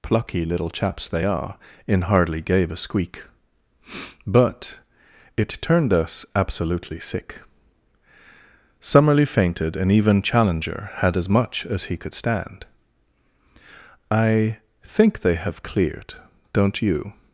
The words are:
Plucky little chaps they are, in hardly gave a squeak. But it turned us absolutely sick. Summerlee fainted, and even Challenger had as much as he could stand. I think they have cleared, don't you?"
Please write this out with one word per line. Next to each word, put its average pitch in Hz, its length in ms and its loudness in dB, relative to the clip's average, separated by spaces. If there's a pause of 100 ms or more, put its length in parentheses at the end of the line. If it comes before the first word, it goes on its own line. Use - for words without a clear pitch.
Plucky 107 440 -2
little 85 240 -2
chaps - 380 -6
they 85 180 -4
are, 95 340 -4 (280)
in 95 160 2
hardly 85 400 2
gave 90 300 0
a 80 40 -8
squeak. - 480 -4 (1000)
But - 540 2 (580)
it - 240 -2
turned 160 300 2
us 82 420 0
absolutely 85 680 -2
sick. - 420 -8 (1400)
Summerlee 147 460 4
fainted, 87 500 0
and 92 160 2
even 104 300 6
Challenger 98 760 0
had 92 220 0
as 90 100 -2
much 107 380 -2
as 98 200 -4
he 85 120 -6
could - 160 -10
stand. 95 520 -6 (1400)
I 110 480 2 (240)
think - 380 2
they 87 160 2
have 82 260 -8
cleared, - 520 -4 (400)
don't 98 280 2
you?" 98 320 -2 (200)